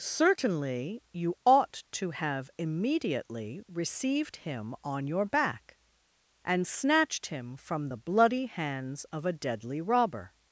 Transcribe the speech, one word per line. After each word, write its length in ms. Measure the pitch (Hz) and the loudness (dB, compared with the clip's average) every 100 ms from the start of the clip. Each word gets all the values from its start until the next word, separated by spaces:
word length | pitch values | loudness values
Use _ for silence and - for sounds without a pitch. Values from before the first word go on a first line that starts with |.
Certainly 1000 | - - 330 392 240 160 139 123 139 233 _ | -6 4 4 4 2 0 -2 -2 -4 -8 _
you 220 | 175 170 - | -4 -2 4
ought 380 | - 269 - - - | 8 8 6 -6 -10
to 180 | - 185 | -6 -6
have 400 | 147 156 139 131 - | -2 -2 -2 -6 -4
immediately 1040 | 165 156 226 311 214 127 - 113 107 151 - | -2 0 0 0 0 -2 -4 -8 -6 -8 -8
received 720 | 170 165 - 262 277 302 - | -6 -4 -2 0 0 -2 -8
him 360 | 170 127 107 131 | -8 -6 -6 -8
on 220 | 147 139 | -4 -4
your 220 | 139 170 202 | -2 0 2
back, 500 | 294 240 113 - _ _ _ _ _ _ _ | 2 0 -4 -14 _ _ _ _ _ _ _
and 220 | - 180 | 0 0
snatched 600 | 180 - 269 311 311 - - | 0 -2 4 4 4 -2 -6
him 280 | 147 120 | -8 -8
from 360 | 131 - 156 143 | -12 -4 -4 -2
the 80 | 120 | -6
bloody 480 | 165 202 226 254 262 | 0 6 6 4 -4
hands 600 | - 151 135 131 143 - | -4 -4 -4 -6 -10 -8
of 140 | 160 170 | -4 -4
a 60 | |
deadly 500 | 170 139 113 117 147 | -2 -4 -4 -4 -6
robber. 540 | 170 247 226 117 90 _ _ | 0 2 2 -2 -12 _ _